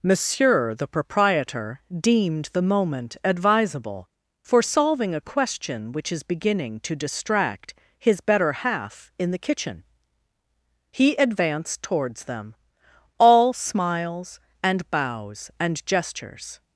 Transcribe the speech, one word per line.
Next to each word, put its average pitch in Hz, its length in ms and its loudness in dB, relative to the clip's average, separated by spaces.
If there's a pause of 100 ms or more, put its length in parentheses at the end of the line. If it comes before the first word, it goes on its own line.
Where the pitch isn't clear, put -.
Monsieur 180 680 2
the 139 140 -4
proprietor 143 920 0 (140)
deemed 175 580 2
the 180 100 2
moment 175 600 0
advisable 175 840 0 (340)
for 240 220 4
solving 285 500 2
a 151 80 -2
question 120 720 -4
which 151 200 -6
is 160 120 -6
beginning 165 560 -4
to - 160 -6
distract 147 800 -2 (240)
his 208 200 2
better 196 320 2
half 139 680 -6
in 175 100 0
the 180 80 -2
kitchen. 113 460 -4 (1080)
He 269 260 2
advanced 175 680 0
towards 135 400 -4
them, 110 320 -10 (640)
all 233 340 8
smiles 175 880 -4 (240)
and 190 260 0
bows 117 680 -6
and 170 260 -2
gestures. - 760 -4 (140)